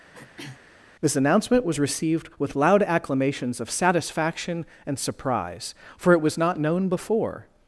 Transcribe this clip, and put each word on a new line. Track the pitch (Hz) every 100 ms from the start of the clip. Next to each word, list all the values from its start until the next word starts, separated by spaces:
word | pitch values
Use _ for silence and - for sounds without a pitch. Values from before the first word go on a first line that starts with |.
| - - - - - - - - - -
This | 151 139
announcement | 139 196 - 247
was | 175 147
received | 139 - 160 160 - -
with | 139 139
loud | 151 202
acclamations | 190 170 - 135 135 143 123 120
of | 113
satisfaction | - 180 175 - - 156 - - 170 156 - -
and | 135
surprise, | - - 139 117 87 98 - - - -
for | 180
it | 175
was | 156 160
not | 165 170
known | 151 175 190
before. | 175 - 220 117 82 - _